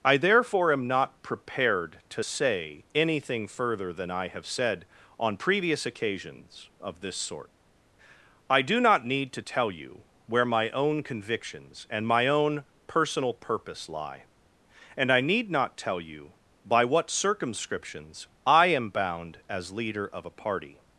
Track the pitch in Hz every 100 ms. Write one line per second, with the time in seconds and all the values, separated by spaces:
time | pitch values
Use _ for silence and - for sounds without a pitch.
0 | 131 139 170 233 240 196 175 139 123 131
1 | 135 _ - 117 - - 123 95 82 -
2 | _ - 110 - 139 95 78 76 _ 147
3 | 165 156 131 120 101 - 123 107 92 85
4 | 90 90 90 92 - - 120 90 - -
5 | - - 113 98 - 202 175 147 123 -
6 | 110 95 80 67 69 - - _ 98 85
7 | 95 - - 78 - _ _ _ _ _
8 | - - _ _ _ 135 135 233 240 185
9 | 120 135 135 - - - 113 82 64 -
10 | - _ - 117 123 113 110 127 147 151
11 | - 113 101 113 - 76 69 - - 110
12 | 110 117 127 147 151 147 - _ - 165
13 | 151 156 127 113 - 107 - - - 78
14 | 73 67 - _ _ _ _ - - -
15 | 131 127 139 220 220 156 117 - 117 92
16 | 80 76 73 _ _ _ 98 117 123 160
17 | - - - - 139 104 - 95 - 80
18 | 78 - - _ - 156 180 147 110 104
19 | 95 85 85 78 - 98 87 101 113 107
20 | 101 92 82 - 107 92 71 71 _